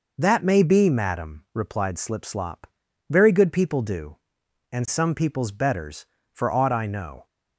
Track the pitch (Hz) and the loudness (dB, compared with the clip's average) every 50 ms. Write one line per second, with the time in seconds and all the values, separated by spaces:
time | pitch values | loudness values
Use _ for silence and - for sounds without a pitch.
0 | _ _ _ - 147 190 226 - - 185 196 202 185 151 190 202 202 185 139 117 | _ _ _ -2 2 2 2 2 2 4 4 4 6 6 6 6 6 4 2 2
1 | 104 95 90 85 82 78 76 76 _ _ _ 113 104 - - 107 98 95 90 - | 0 -2 -2 -4 -6 -10 -12 -16 _ _ _ -6 -6 -4 -4 -4 -4 -4 -4 -6
2 | - - 110 104 - - - 101 90 87 85 _ - _ _ _ _ _ _ _ | -6 -6 -8 -8 -8 -8 -8 -8 -8 -8 -10 _ -20 _ _ _ _ _ _ _
3 | _ _ 143 180 208 220 190 180 196 165 - 180 185 160 - 135 113 107 98 85 | _ _ 4 4 6 6 6 4 2 4 2 0 0 0 0 -4 -2 -2 -6 -6
4 | 76 73 76 _ _ _ _ _ _ _ _ _ _ _ - 123 123 - - - | -6 -10 -16 _ _ _ _ _ _ _ _ _ _ _ -6 -6 -4 -4 -2 -2
5 | 165 165 156 - 160 151 - 135 123 104 101 104 135 143 120 90 78 76 76 - | 0 -2 0 -2 -2 -2 -2 -4 -6 -6 -4 -2 -2 -2 -2 -4 -8 -10 -14 -16
6 | - _ _ _ _ _ _ - 123 110 85 127 131 135 127 113 110 104 101 104 | -20 _ _ _ _ _ _ -4 -4 -2 0 0 0 0 0 -2 -4 -4 -6 -6
7 | 87 76 67 60 _ _ _ _ _ _ _ | -8 -10 -14 -18 _ _ _ _ _ _ _